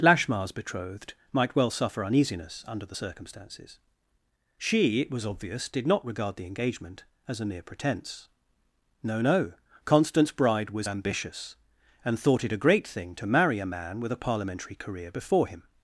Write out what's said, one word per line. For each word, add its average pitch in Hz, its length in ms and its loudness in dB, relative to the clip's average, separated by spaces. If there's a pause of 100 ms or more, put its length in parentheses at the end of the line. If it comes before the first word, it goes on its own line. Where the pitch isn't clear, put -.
Lashmar's 139 500 6
betrothed 92 600 -10 (200)
might 127 220 2
well 127 140 4
suffer 110 360 -2
uneasiness, 98 640 2
under 104 180 -8
the 95 100 -14
circumstances; - 840 -12 (800)
she, 139 420 2
it - 80 -2
was 117 160 -4
obvious, 101 440 -6
did 127 180 -4
not 196 180 2
regard 107 300 -4
the 95 100 -12
engagement 98 600 -6 (220)
as 117 140 -8
a 107 60 -2
mere 90 160 -6
pretence. - 680 -6 (760)
No, 113 200 -2
no; 135 300 2 (320)
Constance 151 460 6
Bride 107 380 2
was 104 180 -4
ambitious, 101 680 -6 (500)
and 117 140 0
thought 131 240 4
it 117 80 -2
a 104 140 -4
great 180 240 4
thing 90 260 -10
to - 120 -8
marry 127 340 2
a 95 60 -4
man 87 340 -8
with 117 100 -4
a 117 60 -2
parliamentary 98 580 -4
career 90 380 -10
before 151 340 0
him. 85 160 -14 (200)